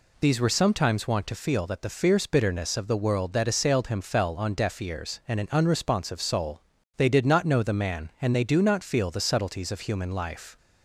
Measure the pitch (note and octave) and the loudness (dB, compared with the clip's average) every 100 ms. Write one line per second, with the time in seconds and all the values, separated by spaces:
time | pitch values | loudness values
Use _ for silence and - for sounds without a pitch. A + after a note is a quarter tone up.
0 | _ _ D3 A#2+ A#2+ - G3+ G#3 C#3 G#2+ | _ _ 2 4 2 4 2 4 2 2
1 | - A2 - - - B2 E2+ G2 G#2 - | 0 -2 -2 -6 -2 -2 -2 -6 -6 0
2 | F3+ G3 - D3 G#2 F2 E2+ - G2+ G#2+ | 2 2 4 2 4 0 -4 -6 -2 0
3 | G#2+ G2+ F#2 A2+ A2+ - D3 C3 - G#2 | 2 0 0 0 0 0 2 2 0 -4
4 | - A#2+ F2 E2 G#2+ G2 G2+ - F#2 D#2+ | 0 0 0 -2 -4 0 -2 -2 -8 -6
5 | - - - G#2+ G#2 D3 E3 E3 - G#2+ | -8 -12 -4 -4 0 0 2 0 0 -2
6 | - F#2 - G2 D#2 D2+ _ _ _ - | -4 -8 -4 -2 -4 -8 _ _ _ 0
7 | C3+ C#3 B2+ D#3+ E3+ C3 A2 G2+ G2 E2+ | 4 4 4 2 4 2 2 0 -2 -4
8 | D#2+ _ B2+ B2 A#2 D3+ G#3 G3+ - B2+ | -10 _ 0 0 2 4 4 0 -2 -2
9 | F2+ G2+ - A#2+ G2 G2 F2 G2+ - G2+ | 0 -2 -2 0 -2 -6 -8 -6 -4 -4
10 | F2+ F#2 E2+ D#2+ - - _ _ | -2 -4 -6 -10 -16 -20 _ _